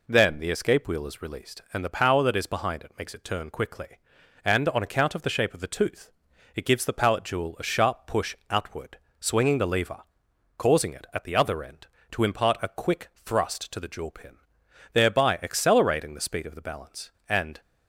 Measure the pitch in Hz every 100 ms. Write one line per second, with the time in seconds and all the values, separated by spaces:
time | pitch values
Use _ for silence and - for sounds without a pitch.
0 | - 117 98 76 82 82 - 139 - 80
1 | 71 - 82 73 - - _ 101 90 -
2 | 127 139 131 101 - 92 98 78 - -
3 | 87 - - 90 78 - 110 - - -
4 | _ _ _ _ 104 110 147 120 101 -
5 | 147 - - - 107 90 90 - 208 -
6 | - _ _ _ _ - - 127 - -
7 | 120 107 90 92 82 - - - 113 -
8 | - 110 - - _ 104 - 78 65 -
9 | _ _ - 110 135 139 92 92 87 -
10 | - _ _ _ _ - 120 156 90 65
11 | - - - 87 143 82 64 - - _
12 | _ - 107 98 117 - 110 - - 170
13 | - _ - 113 - - - 104 87 -
14 | 80 - - _ _ _ _ _ - 117
15 | 113 104 135 92 87 - 165 240 131 78
16 | 73 76 - 87 78 76 - 73 67 -
17 | - _ - 104 80 78 _ _